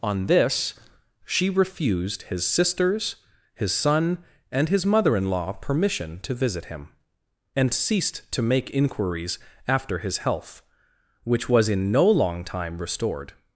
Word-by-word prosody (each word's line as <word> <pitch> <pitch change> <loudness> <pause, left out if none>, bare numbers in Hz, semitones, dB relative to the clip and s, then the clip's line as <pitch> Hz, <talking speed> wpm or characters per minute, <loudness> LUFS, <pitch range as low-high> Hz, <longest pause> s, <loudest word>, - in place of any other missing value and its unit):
On 100 -3 -1
this, - - +3 0.5
she 185 +2 +1
refused 135 - 0
his 90 -1 -2
sisters, 180 - +2 0.4
his - - -1
son, 165 +4 +2 0.3
and 145 +4 +1
his 195 0 +2
mother 210 - +4
in 95 -1 0
law 95 0 -2
permission 140 - -2
to 130 - -4
visit 120 -9 -2
him, 75 -3 -12 0.7
and 130 -2 +2
ceased 200 - 0
to - - -1
make 125 +2 0
inquiries 90 -11 -1 0.3
after - - 0
his - - -2
health, - - -4 0.6
which 120 0 0
was 115 -3 +5
in 100 -1 0
no 180 - +6
long 85 - +2
time 85 -2 -6
restored. 85 -1 -4
120 Hz, 140 wpm, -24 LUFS, -, 0.7 s, no